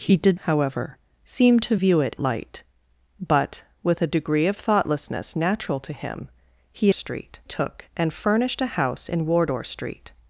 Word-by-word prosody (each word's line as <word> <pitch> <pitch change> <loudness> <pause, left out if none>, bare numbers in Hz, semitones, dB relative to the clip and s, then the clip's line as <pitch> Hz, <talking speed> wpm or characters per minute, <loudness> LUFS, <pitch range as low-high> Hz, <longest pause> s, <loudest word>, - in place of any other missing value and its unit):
He 195 - +6
did 185 +1 +3
however, 145 -4 -1 0.3
seem 245 -2 +5
to 230 0 +1
view 190 -5 +4
it 140 - 0
light, 130 -6 -4 0.6
but, - - +1 0.2
with 170 0 +1
a 165 - +3
degree 155 0 +1
of 200 - 0
thoughtlessness 200 -12 -1
natural 170 -4 -1
to 150 +3 -8
him, - - -9 0.4
he 205 - +3
street - - -6
took - - -5
and 165 -2 0
furnished 225 - +1
a 260 - -2
house 130 -2 +1
in 165 -2 -1
Wardour 160 -7 +1
street. - - -9
170 Hz, 155 wpm, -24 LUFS, 150-205 Hz, 0.6 s, He